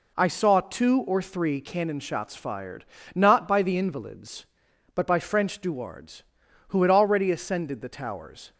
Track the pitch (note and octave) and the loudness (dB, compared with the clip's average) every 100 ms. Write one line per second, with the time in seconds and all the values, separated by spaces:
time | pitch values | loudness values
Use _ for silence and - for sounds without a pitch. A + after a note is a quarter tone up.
0 | _ - F3+ - A3 F#3+ F#3 - B3 C4 | _ 0 0 2 4 4 2 0 2 2
1 | - F#3 F3+ F3+ E3 C#3 - F3 E3 D3 | 2 -2 -2 -2 -2 -2 -4 -4 -4 -6
2 | - B2 G#2+ - C3+ G2+ F#2+ - - - | -6 -6 -6 -10 -8 -8 -8 -14 -18 -20
3 | - F3 G3+ A#3 F3 G3+ F#3+ F#3 F#3+ C3+ | -8 2 6 6 4 0 2 0 -2 -6
4 | G#2 F#2+ G#2 - - _ _ _ _ - | -10 -14 -16 -18 -20 _ _ _ _ -4
5 | F3 F3 - G#3 G3+ - F#3 C3+ G#2 E2 | 0 0 2 0 0 -4 -6 -6 -10 -14
6 | D#2+ - _ _ _ _ _ F#3+ F3+ F#3+ | -18 -20 _ _ _ _ _ 2 6 6
7 | G#3 G3+ F#3+ E3+ - F3+ D#3 B2+ B2 - | 6 2 2 -2 -4 -6 -4 -8 -10 -10
8 | B2+ F#2+ D2+ - - | -8 -8 -12 -20 -20